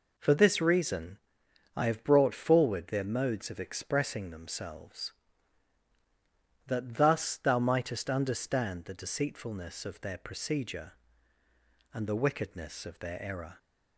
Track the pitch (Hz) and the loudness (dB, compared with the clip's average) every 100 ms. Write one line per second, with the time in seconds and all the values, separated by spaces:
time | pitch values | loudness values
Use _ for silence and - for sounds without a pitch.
0 | _ _ - 147 202 - 165 180 156 90 | _ _ 4 6 6 6 4 4 2 -4
1 | 82 95 _ _ _ _ _ - 117 110 | -6 -16 _ _ _ _ _ -2 -2 -2
2 | - 143 131 - - 165 139 95 85 104 | 6 6 6 0 6 6 6 0 -2 -4
3 | 98 120 131 107 - 104 92 - - 143 | -2 -2 0 -2 -6 -8 -8 -10 -2 -2
4 | 139 110 92 80 82 - 90 78 82 - | -2 -6 -8 -12 -10 -10 -8 -12 -16 -12
5 | - _ _ _ _ _ _ _ _ _ | -12 _ _ _ _ _ _ _ _ _
6 | _ _ _ _ _ _ - 127 127 117 | _ _ _ _ _ _ -4 -4 -4 4
7 | 151 160 - - 143 123 123 127 - 117 | 6 6 -2 -2 2 4 4 2 0 -6
8 | - 135 131 120 - 135 110 90 82 92 | -2 0 0 -2 -2 -2 -2 -6 -10 -10
9 | - - 147 - 120 101 85 - 101 - | -8 -4 -4 -4 -8 -8 -8 -8 -10 -8
10 | 101 90 - 98 - 151 113 85 80 _ | -8 -8 -10 -10 -4 -2 -2 -8 -12 _
11 | _ _ _ _ _ _ _ _ _ 117 | _ _ _ _ _ _ _ _ _ -8
12 | 107 104 139 - 98 90 80 - - - | -4 0 0 -2 -8 -8 -12 -12 -14 -10
13 | 87 87 101 95 82 92 _ _ _ | -10 -8 -8 -8 -10 -16 _ _ _